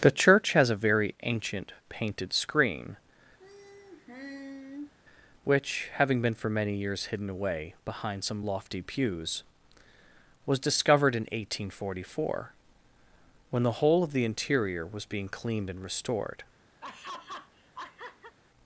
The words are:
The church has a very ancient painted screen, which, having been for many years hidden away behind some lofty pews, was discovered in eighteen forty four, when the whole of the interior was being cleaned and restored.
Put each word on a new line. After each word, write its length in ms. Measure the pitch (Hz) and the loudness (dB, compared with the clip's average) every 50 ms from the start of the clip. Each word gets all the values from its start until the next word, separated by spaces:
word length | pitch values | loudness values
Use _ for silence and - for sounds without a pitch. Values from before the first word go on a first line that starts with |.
The 100 | - 139 | 8 6
church 420 | - - - 185 190 214 - - - | 6 8 8 8 8 8 6 4 6
has 180 | 165 135 120 | 6 6 6
a 40 | 113 | 4
very 380 | 98 107 107 107 107 104 - - - | 2 4 4 4 4 2 0 -4 -6
ancient 520 | - 117 120 110 - - - 98 - - - - _ | -6 -4 -4 -4 -4 -6 -6 -6 -8 -10 -16 -20 _
painted 460 | - - - 117 107 98 - 95 90 - | -16 -8 -6 -6 -6 -4 -6 -6 -2 -2
screen, 640 | - - - - 151 139 110 80 64 60 - 107 - _ _ _ _ - - - _ 381 392 403 403 403 403 403 403 403 392 359 302 - 247 240 262 277 277 277 277 277 277 277 269 269 269 277 285 294 294 _ _ _ - - - - - - - _ | -2 -2 0 2 2 2 2 0 -6 -10 -12 -14 -16 _ _ _ _ -20 -20 -20 _ -20 -20 -20 -20 -20 -20 -20 -20 -20 -20 -20 -20 -20 -20 -16 -14 -12 -12 -12 -12 -12 -12 -12 -12 -12 -12 -10 -10 -10 -12 _ _ _ -20 -20 -20 -20 -20 -20 -6 _
which, 420 | 143 143 139 - - - - - - - | 4 4 4 2 -2 -6 -6 -6 -8 2
having 260 | - 143 135 135 120 | 2 4 4 4 2
been 140 | 117 117 113 | 2 0 0
for 140 | - - 110 | 0 -2 0
many 260 | 107 107 107 104 101 | 0 2 0 0 0
years 320 | 101 101 101 101 92 - - | 0 -2 -2 -2 -4 -4 -6
hidden 180 | - 98 101 98 | -4 -4 -4 -6
away 460 | 95 90 101 98 85 78 78 87 - _ _ | -4 -2 -2 -2 -2 -2 -6 -10 -14 _ _
behind 400 | - 101 - - 110 101 95 - | -10 -10 -6 -6 -6 -4 -4 -4
some 200 | - 113 104 | -4 -4 -4
lofty 380 | 104 104 98 98 - - - 92 | -2 -2 -4 -4 -4 -6 -8 -8
pews, 640 | 87 - - 135 135 110 90 82 82 - - - - - _ _ _ _ - - - - - - - - - - - _ - _ _ | -8 -6 -2 -2 0 0 0 -4 -6 -6 -6 -8 -10 -14 _ _ _ _ -20 -20 -20 -20 -20 -20 -20 -20 -20 -20 -20 _ -20 _ _
was 120 | - 139 131 | 0 0 2
discovered 560 | - 147 - - - - 147 143 143 139 120 | 2 0 0 2 6 6 6 8 6 4 2
in 120 | 117 110 - | 0 -4 -4
eighteen 380 | - 117 104 - - - 104 95 | -6 -6 -6 -6 -6 -6 -6 -8
forty 420 | - - 104 98 95 92 90 - | -6 -6 -6 -6 -6 -6 -8 -8
four, 420 | - - 156 - - - - - - _ _ - _ _ _ _ _ _ _ _ - _ - - _ _ _ _ | -6 -4 -2 -2 -2 -4 -6 -10 -16 _ _ -20 _ _ _ _ _ _ _ _ -20 _ -20 -20 _ _ _ _
when 140 | - 120 120 | 0 2 2
the 200 | 120 107 - 151 | 2 2 4 4
whole 180 | 151 165 180 | 6 6 6
of 120 | 180 151 143 | 4 2 0
the 100 | 131 120 | 0 0
interior 600 | 113 107 - - - 143 127 107 95 90 85 82 | 0 -2 -4 -2 0 0 2 2 0 -2 -6 -6
was 180 | 92 107 104 - | -6 -8 -10 -8
being 240 | _ - 101 98 95 | _ -6 -6 -6 -6
cleaned 400 | - - - 117 113 107 101 92 | -8 -6 -4 -4 -2 -2 -4 -4
and 140 | 90 92 | -6 -8
restored. 640 | 95 90 - - - - 123 101 - - - - - _ _ _ _ _ _ _ - - - - - - 262 - - - - - - _ _ _ _ _ _ - 320 - - - 453 - - _ - 453 _ _ _ _ _ _ _ | -8 -6 -6 -4 -2 -2 -2 -2 -2 -4 -8 -12 -16 _ _ _ _ _ _ _ -16 -16 -16 -14 -12 -12 -12 -12 -12 -12 -14 -14 -14 _ _ _ _ _ _ -16 -16 -16 -16 -16 -16 -16 -16 _ -20 -20 _ _ _ _ _ _ _